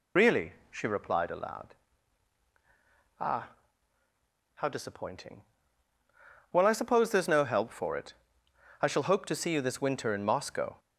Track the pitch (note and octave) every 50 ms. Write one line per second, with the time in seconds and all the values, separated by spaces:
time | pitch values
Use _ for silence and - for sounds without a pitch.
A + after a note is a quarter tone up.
0 | _ _ _ F3 A3 A#3+ E3 A2 E2+ D#2+ - - _ _ - - - A#2 G#2 F#2+
1 | - - G2 E2+ E2+ E2+ E2 E2 - - - G#1 - - - _ _ _ _ _
2 | _ _ _ _ _ _ _ _ _ _ _ _ _ _ _ _ _ _ _ _
3 | _ _ _ _ - D3+ C3+ A#2 - - - _ _ _ _ _ _ _ _ _
4 | _ _ _ _ _ _ _ _ _ _ _ - - C#3+ - C3 - A2 - -
5 | - F2 F#2 F#2+ - - - G#2+ - _ _ _ _ _ _ _ _ _ _ _
6 | _ _ _ _ - - - - _ _ - F3 F#3 G#3+ A3 A3 B3 - B3 A#3
7 | A#3 - - F#3+ E3+ - D#3+ D3 C#3+ A#2 A2 G2+ A2 A#2 - - - E2 D2 C#2+
8 | - - - _ _ _ _ _ _ _ _ _ _ - - _ - C#3+ - D#3
9 | C#3 E3+ F#3+ G3 - - D#3+ C#3+ - E3+ E3 D3 B2+ B2+ - - C#3 C3+ C3+ C3
10 | - A#2+ G#2 G2+ G2+ G#2 A#2 C#3+ - - - - B1+ - - _ _ _ _